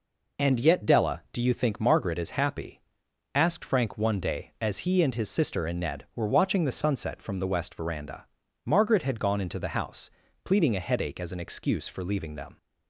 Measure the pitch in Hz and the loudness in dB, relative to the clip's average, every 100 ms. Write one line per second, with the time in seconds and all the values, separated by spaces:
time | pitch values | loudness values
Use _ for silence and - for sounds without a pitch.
0 | _ _ _ - 143 123 139 180 104 135 | _ _ _ 0 2 4 4 4 4 4
1 | 80 73 _ - 120 120 117 107 110 151 | 4 -2 _ -2 0 2 0 2 2 2
2 | 107 82 85 - 143 - - - _ _ | 2 -2 -2 -2 -2 -4 -10 -14 _ _
3 | _ _ _ 139 170 - - 127 113 - | _ _ _ 0 0 0 0 0 0 0
4 | 110 101 85 73 - _ 110 101 180 185 | 0 0 -2 -4 -8 _ -2 -2 0 2
5 | 151 117 110 - 151 98 82 87 85 69 | 2 0 0 0 0 0 -2 -2 -2 -4
6 | - - 107 135 190 190 151 - 156 139 | -10 -4 2 2 2 2 2 2 0 0
7 | - - - 95 92 92 85 - 82 78 | -2 -4 -6 -2 0 0 -2 -4 -4 -4
8 | 73 - - _ _ _ - 165 214 214 | -6 -12 -16 _ _ _ 0 2 4 2
9 | 139 117 101 101 92 92 85 - 85 - | 0 -2 0 0 -2 -4 -4 -4 -6 -8
10 | - _ _ _ - 202 151 98 90 123 | -12 _ _ _ 0 2 2 0 -2 -2
11 | 76 - 87 87 85 - 95 87 - - | -2 -4 -6 -6 -6 -4 -2 -2 -4 -6
12 | 90 101 78 76 73 - _ _ | -4 -2 -4 -8 -12 -16 _ _